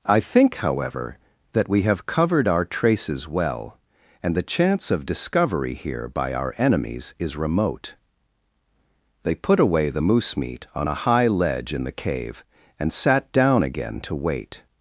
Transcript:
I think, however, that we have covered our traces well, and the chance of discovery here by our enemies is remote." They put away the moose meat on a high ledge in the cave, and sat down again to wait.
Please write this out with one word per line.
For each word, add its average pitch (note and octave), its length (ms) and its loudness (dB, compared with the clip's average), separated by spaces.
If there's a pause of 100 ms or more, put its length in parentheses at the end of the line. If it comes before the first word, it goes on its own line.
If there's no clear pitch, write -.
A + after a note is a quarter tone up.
I G#2 140 4
think, B3 360 4
however, C2 640 -4 (340)
that G#2+ 160 2
we G2+ 140 4
have G2+ 240 0
covered E3 400 2
our F2 180 2
traces E2 640 0
well, C#2+ 500 -4 (460)
and E2+ 120 0
the F2+ 60 2
chance F#3 480 0
of D#2 160 -2
discovery E2 720 -2
here A#1+ 320 -8
by C2 260 -4
our C2 240 -4
enemies C2 640 0
is D2 180 -4
remote." D#2+ 580 -2 (1300)
They E2 120 0
put - 240 2
away E2 320 2
the D2 100 -2
moose G#2+ 380 2
meat B1 400 -8
on D2 100 -2
a D2+ 80 -2
high A#2+ 340 2
ledge D#2 460 0
in C2 120 -4
the B1+ 60 -6
cave, B1 540 -6 (340)
and D#2+ 140 0
sat C3+ 400 0
down C3 300 4
again B1 380 -6
to - 140 -6
wait. C#2 460 -4 (200)